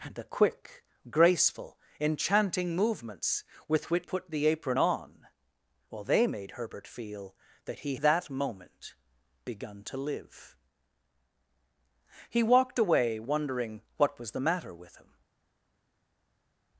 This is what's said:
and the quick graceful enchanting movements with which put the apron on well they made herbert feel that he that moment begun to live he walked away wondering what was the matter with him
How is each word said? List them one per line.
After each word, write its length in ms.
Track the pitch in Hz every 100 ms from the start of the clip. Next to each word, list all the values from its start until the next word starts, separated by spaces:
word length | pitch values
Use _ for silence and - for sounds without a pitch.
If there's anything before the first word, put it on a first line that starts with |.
and 120 | 143
the 80 | 110
quick 600 | - - 208 - - - _ _ 127
graceful 680 | 147 170 175 - - 87 - _ -
enchanting 760 | 151 151 - 208 202 180 175
movements 680 | 170 226 185 117 98 - - - - -
with 240 | 160 -
which 160 | 175
put 300 | - 185 -
the 160 | 156 151
apron 320 | 156 131 127
on 500 | 175 123 73 82 135 _ _ _ _ _ _
well 140 | 107
they 220 | 101 165 233
made 260 | 110 98
herbert 360 | - 113 104 -
feel 480 | - 107 104 98 _ _ _ -
that 140 | 117
he 160 | 143 131
that 340 | 147 165 -
moment 680 | 135 139 98 92 _ - _ _ _ _ _
begun 400 | - 104 113 101
to 140 | 101 135
live 580 | 143 131 - - - _ _ _ _ _ _ _ _ _ _ _ _ _ _ _ _ - -
he 120 | 233
walked 380 | 226 247 262 -
away 400 | 196 151 120 110
wondering 600 | 113 151 147 127 113 107 _ -
what 200 | 143 -
was 140 | 117
the 80 | 131
matter 340 | 143 175 123
with 220 | 85 87 -
him 200 | 90 _ _ _ _ _ _ _ _ _ _ _ _ _ _ _ _